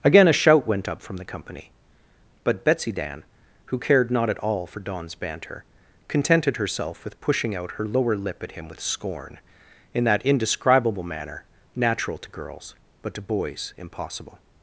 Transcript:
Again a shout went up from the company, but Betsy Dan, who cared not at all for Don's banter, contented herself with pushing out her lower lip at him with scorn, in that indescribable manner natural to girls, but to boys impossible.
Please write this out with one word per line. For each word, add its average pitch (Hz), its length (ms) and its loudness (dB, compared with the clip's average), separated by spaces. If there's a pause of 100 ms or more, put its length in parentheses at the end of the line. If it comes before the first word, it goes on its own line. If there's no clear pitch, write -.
Again 180 240 10
a 156 60 6
shout 156 320 6
went 98 240 -2
up 87 100 -6
from - 180 -12
the 92 140 -12
company, - 380 -14 (760)
but 117 220 -2
Betsy 143 260 2
Dan, 76 320 -8 (420)
who 127 120 -4
cared 127 320 4
not 117 220 2
at - 80 -4
all 101 260 -2
for - 140 -14
Don's 90 340 -8
banter, - 500 -10 (440)
contented 147 500 2
herself 87 460 -6
with - 180 -12
pushing 117 340 -2
out 90 180 -8
her 110 120 -4
lower 117 320 0
lip 98 240 -6
at - 120 -10
him 82 140 -12
with - 120 -16
scorn, 76 580 -8 (560)
in 123 120 0
that 107 200 2
indescribable 117 760 2
manner 78 420 -10 (300)
natural 113 420 -2
to - 140 -16
girls, 71 420 -12 (280)
but 101 140 -8
to 101 60 -10
boys 95 560 -4
impossible. - 600 -12 (240)